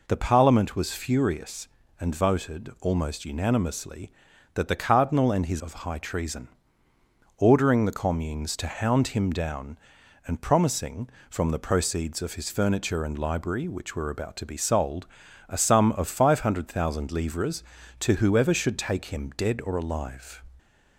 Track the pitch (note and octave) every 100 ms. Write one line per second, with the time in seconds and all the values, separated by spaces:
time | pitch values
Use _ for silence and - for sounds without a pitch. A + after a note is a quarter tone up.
0 | - - - B2 C3+ A#2 F#2+ G2+ E2+ -
1 | - B2+ B2 D#2 - - - _ _ _
2 | F2 D#2 F#2+ F#2 - D#2 - - F2+ F#2
3 | D2+ - - D2 G2+ A#2+ E2 - - D#2
4 | G2 _ _ _ _ - - - - A#2+
5 | C3+ D3 C3 G2+ E2+ F2 D#2+ - F2 E2
6 | - F2+ E2 C2+ B1 _ _ _ _ _
7 | _ _ _ _ G#2 C3+ C#3 A#2+ G#2 -
8 | F#2+ E2+ D#2+ D2+ D2+ - E2+ - A2 B2+
9 | B2+ A2 G2 F2 E2 C#2+ C#2 D2 - -
10 | _ _ - E2+ - D#3 E3 - C#2 D2+
11 | B2 - - - E2 D#2 - F#2+ - F2
12 | D#2+ - F2 - - - G2+ G2 - E2+
13 | D#2 C#2+ D#2 E2 E2+ G2+ F3 F#2 - -
14 | D2+ D2 D#2+ - - D#2 - A2 D2 D#2+
15 | - - - - - - - A2+ G#2+ G#2
16 | F2 - C3+ D#3 A2+ F#2 E2 F#2+ E2 D2+
17 | C#2+ E2 E2 E2 B2 E3 - - - -
18 | - F#2+ G#2+ A2 C3+ E3 B2+ F#2+ - F#2+
19 | - D#2 C#2 - G2+ A#2 G2 F2+ E2 D#2+
20 | C2+ C2 - - - - _ _ _